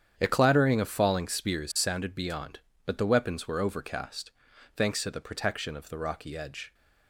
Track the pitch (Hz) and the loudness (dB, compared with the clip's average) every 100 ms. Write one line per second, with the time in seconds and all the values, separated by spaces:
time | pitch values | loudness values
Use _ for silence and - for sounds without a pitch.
0 | _ _ 95 - 131 139 135 117 101 - | _ _ 0 6 6 6 6 4 0 4
1 | 101 92 87 - 101 85 76 - - 90 | 4 4 -2 -4 -2 -2 -2 -2 0 -2
2 | 95 92 90 80 71 - _ _ - - | -4 -4 -4 -4 -8 -16 _ _ -8 -2
3 | 104 120 98 82 - 80 98 80 - - | 4 4 2 -6 -4 -2 -2 -4 -8 -8
4 | - - - _ _ - - - 107 - | -8 -12 -14 _ _ -20 -20 -2 0 0
5 | 98 - - - 104 - - 76 - 80 | -6 -8 -10 -4 -2 -2 -8 -8 -10 -6
6 | 80 78 76 76 73 69 - _ _ _ | -6 -6 -10 -10 -10 -12 -16 _ _ _